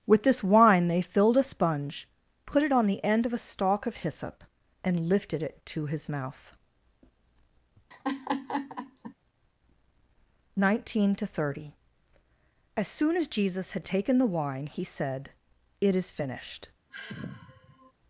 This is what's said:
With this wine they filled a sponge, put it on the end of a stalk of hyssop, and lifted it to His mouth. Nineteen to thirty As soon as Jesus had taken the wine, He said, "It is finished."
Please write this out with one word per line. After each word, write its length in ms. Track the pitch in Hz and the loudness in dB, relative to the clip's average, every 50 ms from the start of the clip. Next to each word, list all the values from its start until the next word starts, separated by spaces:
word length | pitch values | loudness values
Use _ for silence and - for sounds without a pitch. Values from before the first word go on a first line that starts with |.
| _ | _
With 160 | - 214 208 - | 6 4 6 6
this 200 | 269 254 - - | 2 2 2 2
wine 440 | 180 202 220 233 220 196 175 175 | 4 8 8 8 8 8 6 4
they 140 | 175 170 180 | 2 2 0
filled 360 | 180 - - 202 202 220 233 | 0 2 2 4 4 6 6
a 60 | 269 269 | 4 2
sponge, 640 | - - _ 185 165 156 143 143 139 - - - _ _ _ _ _ _ _ _ | 0 -2 _ 0 0 0 -2 -4 -6 -8 -10 -14 _ _ _ _ _ _ _ _
put 180 | - - 285 294 | 0 0 2 2
it 80 | 294 | 4
on 160 | 269 247 220 | 4 4 4
the 160 | 202 196 - - | 2 0 0 0
end 220 | 208 214 226 233 | 2 2 2 2
of 80 | 247 233 | 0 -4
a 120 | 226 - | -6 -8
stalk 400 | - - - 196 185 202 202 - | -10 -6 -2 0 0 0 0 -2
of 120 | 240 - | -6 -8
hyssop, 460 | - - 156 - - - - - _ - _ _ _ _ _ _ _ - | -4 -6 -6 -6 -6 -12 -12 -12 _ -20 _ _ _ _ _ _ _ -2
and 240 | 180 180 175 165 | -2 0 0 2
lifted 360 | 165 196 202 - - - 147 160 | 2 2 0 0 -2 -6 -4 -4
it 160 | 139 - - _ | -6 -8 -12 _
to 180 | - - 160 151 | -10 -6 -6 -4
His 240 | 139 156 147 - - | -4 -6 -6 -6 -6
mouth. 460 | 147 143 131 131 135 - - - - _ _ _ _ _ _ _ _ _ - _ _ _ _ _ _ _ _ _ _ _ _ _ _ - _ _ - - _ 277 277 - - - 277 277 - - 277 285 - - - - - - _ - - - - _ _ _ _ _ _ _ _ _ _ _ _ _ _ _ _ _ _ _ _ _ _ _ _ _ _ _ _ | -6 -6 -6 -8 -12 -14 -20 -20 -20 _ _ _ _ _ _ _ _ _ -20 _ _ _ _ _ _ _ _ _ _ _ _ _ _ -20 _ _ -20 -8 _ -6 -6 -4 -4 -6 -6 -6 -4 -6 -6 -6 -6 -6 -12 -14 -14 -14 _ -18 -18 -18 -18 _ _ _ _ _ _ _ _ _ _ _ _ _ _ _ _ _ _ _ _ _ _ _ _ _ _ _ _
Nineteen 580 | 190 196 190 214 233 254 - - 214 202 202 202 | 2 2 2 2 0 -2 -2 0 2 2 2 2
to 100 | - 208 | 0 -4
thirty 480 | 190 - - 151 143 139 147 156 147 - _ _ _ _ _ _ _ _ _ _ _ _ _ _ _ _ _ _ _ _ | -6 -4 -4 -4 -2 -4 -8 -12 -14 -18 _ _ _ _ _ _ _ _ _ _ _ _ _ _ _ _ _ _ _ _
As 100 | 226 196 | -4 -4
soon 300 | - - - 302 311 339 | -4 -2 -2 0 0 2
as 100 | 359 311 | 0 -2
Jesus 440 | - - 214 202 190 180 190 180 - | -2 -2 -2 0 0 -2 -4 -8 -6
had 120 | - 185 - | -8 -8 -6
taken 340 | - - 190 202 - 254 | -2 -2 0 2 2 2
the 80 | 254 262 | 2 2
wine, 420 | 220 175 165 147 143 135 131 147 | 2 0 -2 -2 -4 -4 -6 -8
He 180 | 147 - - 185 | -8 -6 -8 -8
said, 460 | - - - 160 135 131 135 139 - - _ _ _ _ _ _ _ _ _ | -8 -4 -4 -4 -4 -4 -6 -8 -14 -20 _ _ _ _ _ _ _ _ _
"It 140 | 196 196 185 | 2 2 2
is 140 | 185 180 - | 2 -2 -4
finished." 600 | - - 147 131 123 - - - - - - - _ _ _ _ - - - - - - - 508 523 508 508 - 523 508 508 523 523 523 523 523 _ _ _ | -6 -6 -6 -6 -6 -10 -12 -14 -16 -16 -18 -20 _ _ _ _ -18 -16 -14 -14 -12 -10 -10 -12 -12 -14 -18 -20 -20 -20 -20 -20 -20 _ -20 -20 _ _ _